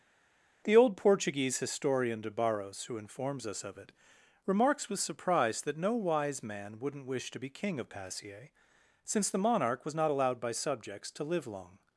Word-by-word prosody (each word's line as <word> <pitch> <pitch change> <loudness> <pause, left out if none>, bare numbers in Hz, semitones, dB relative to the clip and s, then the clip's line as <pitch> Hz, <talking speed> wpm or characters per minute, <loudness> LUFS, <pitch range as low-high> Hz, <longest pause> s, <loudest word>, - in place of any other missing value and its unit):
The 215 +1 +7
old 235 -5 +9
Portuguese 175 - +3
historian 125 -6 0
De 110 -1 -7
Barros, 105 -3 -2
who - - -7
informs 130 +4 -6
us - - -6
of - - -11
it, - - -18 0.5
remarks 250 +9 +3
with 200 -2 -2
surprise 170 - +2
that 150 +1 -4
no 200 +7 +1
wise 150 - 0
man 105 -1 -10
wouldn't 140 0 -6
wish 130 -2 -4
to - - -11
be 130 - -7
king 190 +5 -5
of - - -8
Passier, 100 +1 -11 0.5
since 210 -3 +1
the 210 - -1
monarch 220 -4 +2
was 155 - -5
not 155 -1 +2
allowed 130 -3 +1
by 120 0 -3
subjects 110 -7 -4
to 155 - -7
live 170 -1 -2
long. 95 -3 -12
140 Hz, 180 wpm, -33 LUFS, 110-175 Hz, 0.5 s, old